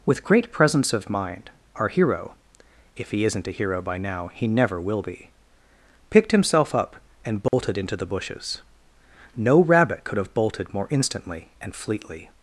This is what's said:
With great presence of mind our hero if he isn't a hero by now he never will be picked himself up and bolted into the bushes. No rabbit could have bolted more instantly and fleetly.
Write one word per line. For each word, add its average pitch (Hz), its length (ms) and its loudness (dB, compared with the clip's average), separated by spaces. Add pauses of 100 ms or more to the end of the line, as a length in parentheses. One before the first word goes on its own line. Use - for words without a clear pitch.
With - 200 2
great - 280 4
presence 147 420 2
of 104 180 -4
mind 95 400 -6 (240)
our 110 140 -2
hero 117 460 0 (600)
if - 160 -10
he 104 140 0
isn't 104 240 -2
a 90 80 -10
hero 95 240 -2
by 92 160 -6
now 92 360 -6
he - 140 -4
never 110 340 0
will 98 220 -4
be - 280 -12 (760)
picked 214 220 4
himself 175 420 2
up - 240 -2 (280)
and 107 180 -4
bolted 117 340 0
into 95 200 -4
the 92 100 -6
bushes. - 560 -10 (720)
No 127 260 4
rabbit 165 440 4
could - 120 -6
have 95 160 -4
bolted 110 400 -2
more 98 160 -4
instantly 92 600 -4 (100)
and - 140 -12
fleetly. 87 560 -8 (120)